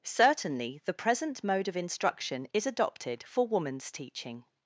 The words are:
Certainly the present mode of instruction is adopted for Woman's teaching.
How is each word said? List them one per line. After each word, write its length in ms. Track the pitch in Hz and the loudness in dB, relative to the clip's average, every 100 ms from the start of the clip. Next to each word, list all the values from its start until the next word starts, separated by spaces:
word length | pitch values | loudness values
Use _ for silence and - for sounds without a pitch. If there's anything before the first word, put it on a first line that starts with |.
Certainly 760 | - - 247 302 175 127 120 143 | -4 6 6 6 0 -2 -4 -4
the 80 | - | -6
present 520 | 180 220 254 320 262 | -2 0 2 0 -4
mode 240 | 202 196 196 | 0 0 0
of 80 | |
instruction 720 | 180 175 - 196 - - 131 135 | -4 -4 0 0 0 -6 -6 -2
is 120 | 214 | -2
adopted 580 | 269 240 - - 127 120 | 0 0 0 0 -6 -6
for 220 | - - 240 | -4 0 2
Woman's 440 | 214 147 135 - | 2 0 -4 -10
teaching. 540 | - 127 - 127 117 117 _ | -12 -12 -10 -10 -12 -16 _